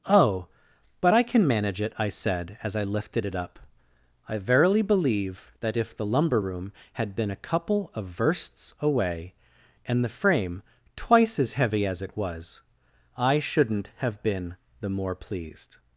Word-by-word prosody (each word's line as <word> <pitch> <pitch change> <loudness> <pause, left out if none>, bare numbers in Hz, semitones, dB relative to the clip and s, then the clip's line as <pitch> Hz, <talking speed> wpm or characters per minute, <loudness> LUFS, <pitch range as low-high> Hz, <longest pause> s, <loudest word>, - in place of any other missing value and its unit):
"Oh, 105 - +5 0.5
but 180 - +6
I 235 +2 +7
can 235 -5 +4
manage 105 -4 +1
it," 105 - -2
I 110 -1 0
said 95 0 -2
as 105 0 -3
I 105 - 0
lifted 105 +2 -3
it 95 -1 -5
up. 90 -1 -6 0.7
I 110 - -3
verily 150 - +5
believe 110 - 0
that 110 -1 -2
if 115 0 -2
the 105 - -4
lumber 130 +2 +3
room 95 -1 -5 0.2
had 105 -6 -4
been 110 -3 -1
a 100 - -5
couple 195 - -1
of 110 -3 -6
versts 75 -8 -2
away, 90 - 0 0.5
and 120 0 +1
the 120 - -2
frame 105 - +1 0.3
twice 230 -6 +5
as 125 -5 +1
heavy 110 -6 +2
as 95 -1 -3
it 95 - -9
was, 85 -5 -6 0.5
I 130 +4 +3
shouldn't 130 - +1
have 115 -5 -4
been 95 -5 -3 0.2
the 100 - -4
more 95 -1 -3
pleased. 90 -3 -10
105 Hz, 165 wpm, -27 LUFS, 95-135 Hz, 0.7 s, I